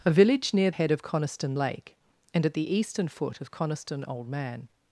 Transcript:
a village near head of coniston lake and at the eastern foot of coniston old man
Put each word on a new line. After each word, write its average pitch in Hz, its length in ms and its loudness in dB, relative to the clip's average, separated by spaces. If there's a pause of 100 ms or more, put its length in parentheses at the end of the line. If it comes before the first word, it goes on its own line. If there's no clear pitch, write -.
a 180 60 4
village 208 420 6
near 190 200 4
head 165 220 0
of 151 100 2
coniston 147 540 -4
lake 135 420 -4 (380)
and 170 100 2
at 156 80 2
the 156 220 -2
eastern 202 340 -2
foot 135 320 -8
of 135 120 -14
coniston 151 520 -6
old 120 240 -10
man 127 400 -8 (240)